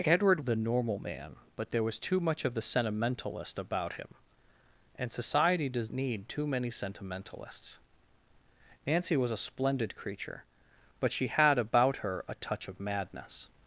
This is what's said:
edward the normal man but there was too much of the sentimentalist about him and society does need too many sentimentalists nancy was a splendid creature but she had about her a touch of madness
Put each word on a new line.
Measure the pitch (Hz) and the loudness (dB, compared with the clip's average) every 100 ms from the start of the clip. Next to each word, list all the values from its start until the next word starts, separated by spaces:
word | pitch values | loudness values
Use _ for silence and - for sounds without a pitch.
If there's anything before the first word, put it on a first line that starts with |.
edward | 151 180 202 175 | 6 6 6 4
the | 123 | 4
normal | 113 110 123 117 101 | 2 2 2 2 -2
man | 98 67 76 - - - | -4 -6 -10 -14 -14 -8
but | 110 | -2
there | 117 | 0
was | 110 - | 0 -2
too | - 185 | 0 2
much | 170 151 | 2 0
of | 127 | 0
the | 120 | -2
sentimentalist | - 127 117 107 117 127 107 92 82 - | 0 0 0 0 0 0 -4 -6 -6 -8
about | 95 98 85 | -2 -2 -2
him | - - - _ _ _ _ _ _ _ - | -6 -12 -18 _ _ _ _ _ _ _ -8
and | 123 | -6
society | - - 147 165 180 139 | -2 0 4 4 2 0
does | 123 113 | -2 -2
need | 127 135 107 98 | -2 -2 -2 -4
too | - 147 | -4 -2
many | 131 123 | 0 -2
sentimentalists | - 98 101 95 92 - - - - - - _ _ _ _ _ - _ _ - - - | -2 -4 -6 -6 -6 -8 -12 -12 -10 -12 -14 _ _ _ _ _ -20 _ _ -20 -10 0
nancy | 165 - 143 | 0 2 2
was | 123 | 2
a | 110 | 0
splendid | - - 135 135 110 - | -4 0 0 2 -2 -2
creature | - 101 - - - _ _ _ - _ | -8 -6 -8 -10 -14 _ _ _ -20 _
but | 160 | -2
she | - 127 | 0 0
had | - 151 127 | 6 6 6
about | 107 120 131 135 | 4 4 4 2
her | 98 92 - | -2 -4 -6
a | 113 | -8
touch | - 104 - | -4 -4 -6
of | 98 | -6
madness | 101 101 92 - - - - _ | -2 -2 -4 -8 -10 -12 -14 _